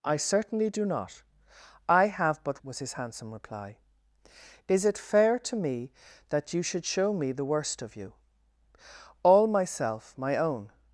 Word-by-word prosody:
"I 150 Hz, 0 st, 0 dB
certainly 205 Hz, +8 st, 0 dB
do 210 Hz, 0 st, -3 dB
not: 180 Hz, -3 st, -5 dB, 0.6 s
I 180 Hz, +3 st, +7 dB
have 160 Hz, -7 st, -1 dB
but," 140 Hz, -1 st, -5 dB
was 135 Hz, 0 st, -10 dB
his 135 Hz, -2 st, -8 dB
handsome 115 Hz, -3 st, -10 dB
reply. 105 Hz, -1 st, -13 dB, 0.9 s
"Is 190 Hz, +2 st, +2 dB
it 210 Hz, 0 st, +2 dB
fair 220 Hz, +3 st, +4 dB
to 240 Hz, 0 st, -5 dB
me 130 Hz, -, -4 dB, 0.4 s
that 150 Hz, +1 st, -2 dB
you 175 Hz, +1 st, -1 dB
should 175 Hz, -1 st, -4 dB
show 190 Hz, +3 st, +1 dB
me 140 Hz, -9 st, -2 dB
the 140 Hz, +1 st, -5 dB
worst 150 Hz, -2 st, -2 dB
of 110 Hz, -2 st, -12 dB
you?" 100 Hz, -3 st, -14 dB, 1.1 s
"All 195 Hz, +4 st, +8 dB
myself, 175 Hz, -, -2 dB
my 135 Hz, +1 st, -1 dB
own?" 125 Hz, -10 st, -2 dB
155 Hz, 160 wpm, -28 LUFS, 130-200 Hz, 1.1 s, All